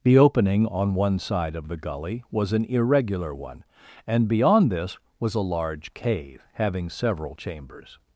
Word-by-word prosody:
The 125 +1 +8
opening 110 -7 +6
on 100 -2 -1
one 100 0 +1
side 80 -3 -3
of 80 -2 -9
the 85 +1 -7
gully 80 - -7
was 105 -1 -1
an 110 0 +2
irregular 115 - +1
one, 70 - -13 0.4
and 115 0 +2
beyond 130 - +5
this 90 +2 -5 0.2
was 115 -1 -2
a 110 - +1
large 80 -5 -4
cave 80 - -4
having 95 -5 -3
several 85 -2 -3
chambers. 75 -6 -13
100 Hz, 160 wpm, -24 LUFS, 85-115 Hz, 0.4 s, The